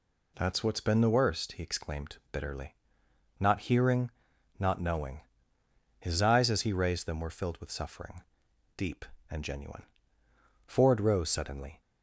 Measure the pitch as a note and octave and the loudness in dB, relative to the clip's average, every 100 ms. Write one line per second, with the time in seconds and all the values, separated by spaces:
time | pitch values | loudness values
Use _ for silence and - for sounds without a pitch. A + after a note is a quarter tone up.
0 | _ _ _ - F2+ - A2 - - A2 | _ _ _ -4 -2 0 -2 -2 2 4
1 | A2+ A#2 B2+ E2 - - D#2 - - D2 | 4 4 2 0 -8 -10 -8 -6 -6 -8
2 | C#2+ - _ C#2+ D2 C#2 C2+ _ _ _ | -8 -16 _ -8 -6 -8 -10 _ _ _
3 | _ _ _ _ G2+ G#2 - B2 B2+ B2+ | _ _ _ _ 2 2 2 2 4 2
4 | B2 _ _ _ _ _ F#2+ F#2 E2+ D#2+ | -2 _ _ _ _ _ -2 0 -2 -2
5 | C#2 D2 _ _ _ _ _ _ _ _ | -4 -10 _ _ _ _ _ _ _ _
6 | F2+ E2+ G#2 A#2+ A#2+ G#2 A2 F#2 F2+ F2 | -4 2 4 4 4 0 0 2 2 0
7 | - D#2+ D#2+ - F2+ D#2+ - - D2+ - | -4 -4 -6 -4 -6 -6 -10 -8 -8 -10
8 | - - _ _ _ _ _ - F#2+ - | -14 -16 _ _ _ _ _ -6 -6 -6
9 | - - _ D#2+ D2+ C#2 D2+ - - _ | -16 -18 _ -8 -6 -8 -10 -14 -18 _
10 | _ _ _ _ _ _ _ - C3 A#2 | _ _ _ _ _ _ _ 4 6 6
11 | G#2 G2 E2 - D2 C#2 C#2 - _ _ | 4 4 2 0 -2 -8 -10 -14 _ _